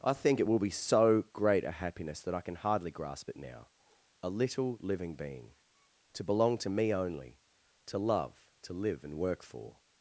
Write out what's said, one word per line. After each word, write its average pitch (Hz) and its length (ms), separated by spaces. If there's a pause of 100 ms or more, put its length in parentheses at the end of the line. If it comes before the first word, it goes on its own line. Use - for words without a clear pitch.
I 135 100
think 139 260
it 95 80
will 110 140
be 98 100
so 110 540 (100)
great 104 320
a 71 60
happiness 85 500
that 90 120
I 90 60
can 87 160
hardly 92 360
grasp 71 400
it - 80
now. 60 320 (540)
A 90 60
little 123 520
living 90 340
being, 67 400 (580)
to - 100
belong 113 360
to - 100
me 107 240
only, 80 480 (460)
to - 100
love, 98 560 (100)
to 87 120
live 90 300
and 73 120
work 87 260
for. - 380 (200)